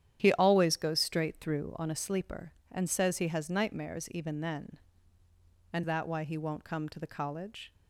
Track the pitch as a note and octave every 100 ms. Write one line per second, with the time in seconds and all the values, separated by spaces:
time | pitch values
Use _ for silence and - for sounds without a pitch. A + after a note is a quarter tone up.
0 | _ _ G3 - F#3+ G3 E3+ - D#3 D#3+
1 | - E3+ D#3+ - - D3 - - D#3+ D#3
2 | - G3 - - D#3+ - _ - F3 -
3 | F#3 F3 E3+ D#3+ D3+ F#3 G#3+ - D3+ E3
4 | - F3 D#3 D3+ E3 D3 - - - _
5 | _ _ _ _ - _ _ E3+ D#3+ D#3+
6 | - D#3+ D#3 D#3 D#3 D3+ - D#3+ D#3 -
7 | - - C#3+ D3+ G3 - - _